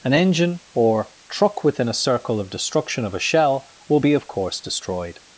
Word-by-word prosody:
An 130 - +1
engine 175 +1 +3
or 110 -3 +2 0.2
truck 205 0 +1
within 140 -5 +1
a 115 - -2
circle 120 -3 0
of 100 -2 -7
destruction 135 0 -2
of 100 - -7
a - - -5
shell 140 -4 +2 0.2
will 150 0 +4
be 145 0 +4
of 140 -5 +1
course 95 -3 -4
destroyed. 90 -2 -5
135 Hz, 190 wpm, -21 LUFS, 110-155 Hz, 0.2 s, will